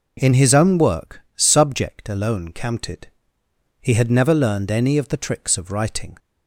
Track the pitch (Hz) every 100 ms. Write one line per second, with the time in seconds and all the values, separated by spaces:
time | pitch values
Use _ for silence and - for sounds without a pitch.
0 | _ - 131 127 135 139 180 180 147 80
1 | - - _ - - 147 151 123 101 -
2 | - 101 107 107 82 - 120 117 - 85
3 | - _ _ _ _ _ _ _ - 113
4 | 120 120 131 156 123 101 98 107 127 147
5 | 135 143 - 123 - - 87 101 110 -
6 | - - _ _